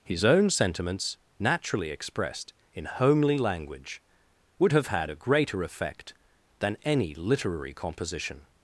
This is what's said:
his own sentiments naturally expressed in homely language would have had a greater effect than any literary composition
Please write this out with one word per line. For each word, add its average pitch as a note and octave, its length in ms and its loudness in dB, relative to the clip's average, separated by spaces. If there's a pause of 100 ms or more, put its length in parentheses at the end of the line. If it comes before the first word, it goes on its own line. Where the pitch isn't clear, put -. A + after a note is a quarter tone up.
his F2+ 220 -2
own F#3 240 6
sentiments F#2 680 -2 (220)
naturally A2+ 500 -2
expressed - 640 -8 (200)
in F2 120 -8
homely D3 520 2
language D#2 640 -4 (580)
would D3 140 4
have D3 180 4
had E2 240 -2
a D#2 60 -8
greater B2+ 480 0
effect - 520 -8 (440)
than G#2 240 -2
any A#2 320 0
literary E2+ 580 -2
composition D#2 720 -8 (180)